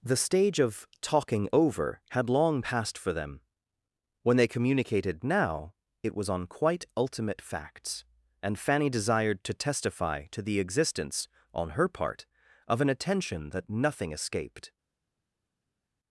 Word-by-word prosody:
The 130 +1 +2
stage 185 - +4
of 120 -7 +1
"talking 115 -10 +1
over" 155 -3 +3
had 125 -1 0
long 145 0 +4
passed 115 -2 -2
for - - -2
them; 75 -4 -7 0.8
when 120 +1 +6
they 120 -2 +8
communicated 115 - +1
now 80 +3 +1 0.3
it 110 - -2
was 105 -1 -3
on 90 -2 -2
quite 160 - +1
ultimate 115 -5 -1
facts; - - -7 0.4
and 100 0 -2
Fanny 145 +2 +3
desired 110 -4 +2
to - - -2
testify 85 - -2
to 110 - -6
the 105 -1 0
existence, 95 - 0 0.2
on 85 -1 -3
her - - +3
part, - - -5 0.4
of 115 +5 +2
an 140 - +5
attention 135 - -1
that 95 +4 -7
nothing 115 - 0
escaped. 75 - -6
115 Hz, 140 wpm, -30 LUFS, 95-140 Hz, 0.8 s, they